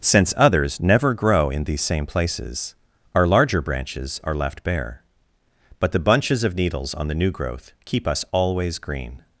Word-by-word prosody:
Since - - +6
others 70 -2 +4
never 120 +10 +4
grow 105 - +2
in 75 +2 -4
these 75 -1 -3
same 75 -3 -1
places 85 +3 -4 0.4
our 90 -1 +4
larger - - +4
branches 65 +2 -6
are 80 - -3
left 75 +3 -5
bare; 70 -9 -5 0.8
but - - 0
the - - +1
bunches 120 +3 +3
of 110 -6 0
needles 85 -7 -3
on 75 - -5
the 75 - -3
new 90 +5 +1
growth 65 -8 -8
keep - - -3
us - - -1
always 90 -2 -1
green. 65 -5 -10
80 Hz, 170 wpm, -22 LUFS, 70-90 Hz, 0.8 s, Since